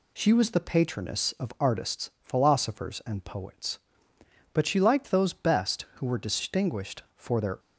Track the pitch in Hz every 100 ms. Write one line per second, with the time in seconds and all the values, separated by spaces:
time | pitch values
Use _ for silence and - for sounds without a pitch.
0 | _ - 208 233 233 175 - 170 165 -
1 | 90 - - - 117 - 135 107 - -
2 | - _ - 127 143 139 - - 85 -
3 | - 104 - 101 92 _ - - _ _
4 | _ _ _ _ _ - - 190 196 277
5 | - 190 190 - 165 135 95 - - -
6 | 127 120 107 - - 190 196 110 98 -
7 | - _ - 117 101 90 _